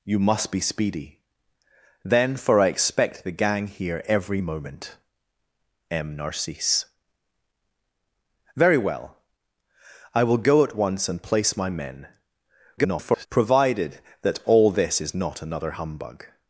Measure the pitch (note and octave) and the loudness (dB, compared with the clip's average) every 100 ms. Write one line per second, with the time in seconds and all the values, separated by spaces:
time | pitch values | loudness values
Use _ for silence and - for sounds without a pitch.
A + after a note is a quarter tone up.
0 | - G#2 G2 G#2+ - F#2+ - - G#2 F2+ | 0 2 2 2 0 -4 -4 -2 -4 -4
1 | C#2+ _ _ _ _ _ _ _ _ _ | -12 _ _ _ _ _ _ _ _ _
2 | F#2+ A#2+ B2+ C3 - G#2+ F#2+ - - - | 0 2 2 -2 4 6 4 2 -2 0
3 | A#2+ - F#2+ E2+ G#2 G#2 G2+ - F2+ E2 | -2 -2 -10 -2 0 0 -6 -6 -6 -4
4 | - G#2+ F#2 G2 F2 D#2 C#2 C#2 - - | 0 0 0 -4 -4 -6 -8 -14 -18 -20
5 | _ _ _ _ _ _ _ _ _ E2 | _ _ _ _ _ _ _ _ _ -6
6 | D2+ D2 D2 - - D2+ - - - _ | -6 -8 -8 -8 -10 -8 -4 -4 -4 _
7 | _ _ _ _ _ _ _ _ _ _ | _ _ _ _ _ _ _ _ _ _
8 | _ _ _ _ _ - F3 D3+ F#2+ C#2 | _ _ _ _ _ 2 4 4 0 -6
9 | B1 _ _ _ _ _ _ _ - - | -12 _ _ _ _ _ _ _ -20 -20
10 | - A#2 A#2+ A#2 A2 D3 C#3 G#2 G2 F#2+ | -4 0 2 2 4 4 4 0 -2 0
11 | - F2 - A2 G#2 - F#2+ E2+ C#2 C2 | -4 -6 -2 0 0 -2 -4 -4 -8 -12
12 | C#2 _ _ _ _ _ _ - F#2 D#2+ | -20 _ _ _ _ _ _ -2 -2 -2
13 | - - - - G#2+ C3 C3+ A2 D2+ - | -2 -2 0 0 4 4 4 0 -4 -6
14 | _ _ G2 - - A2+ G#2+ G2 F2 - | _ _ -4 -2 4 6 6 4 0 -2
15 | D#2 F#2 E2+ - D#2+ D#2+ D#2+ D2+ D#2+ D2+ | -4 -4 -6 -6 -8 -6 -6 -6 -10 -10
16 | B1+ C#2+ - _ | -14 -16 -20 _